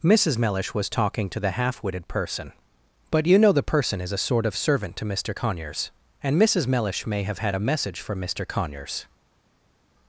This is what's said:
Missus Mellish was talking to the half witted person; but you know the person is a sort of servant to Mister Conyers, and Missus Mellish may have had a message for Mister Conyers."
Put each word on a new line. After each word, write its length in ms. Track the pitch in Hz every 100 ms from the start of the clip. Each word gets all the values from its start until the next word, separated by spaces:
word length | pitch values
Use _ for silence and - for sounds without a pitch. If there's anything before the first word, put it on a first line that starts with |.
Missus 320 | 156 214 165
Mellish 380 | 117 113 95 -
was 160 | 107 98
talking 400 | - 104 - 98
to 100 | 107
the 120 | 98
half 320 | 92 123 -
witted 240 | 101 90 -
person; 460 | 104 87 - 76 - _ _ _ _ _
but 160 | 156 156
you 100 | 196
know 140 | 214
the 100 | 147
person 400 | - 151 - 98
is 100 | 90
a 60 | 98
sort 300 | - 120 110
of 100 | -
servant 380 | - 139 95
to 100 | -
Mister 300 | 107 98 -
Conyers, 580 | 101 117 90 78 - - _ _ _
and 140 | 139 151
Missus 280 | 214 185 127
Mellish 400 | 127 104 - -
may 180 | 104
have 160 | 98 98
had 140 | 110
a 60 | 95
message 400 | 110 151 101 87
for 160 | - 95
Mister 300 | 92 - 95
Conyers." 600 | - 82 71 71 - - _ _ _ _ _ _ _ _ _